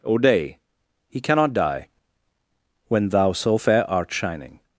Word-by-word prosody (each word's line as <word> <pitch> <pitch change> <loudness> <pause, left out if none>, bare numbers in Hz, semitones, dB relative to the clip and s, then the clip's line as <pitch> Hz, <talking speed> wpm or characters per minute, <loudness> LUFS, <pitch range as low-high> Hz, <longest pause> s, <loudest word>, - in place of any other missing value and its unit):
"O 110 - +1
day! 130 +3 +2 0.5
he 130 - -9
cannot 150 +1 +2
die - - -2 1.0
When 105 -3 0
thou 95 -1 +2
so 110 +4 0
fair 110 0 +2
art 90 -2 -3
shining! 75 -6 -7
110 Hz, 140 wpm, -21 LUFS, 95-125 Hz, 1.0 s, day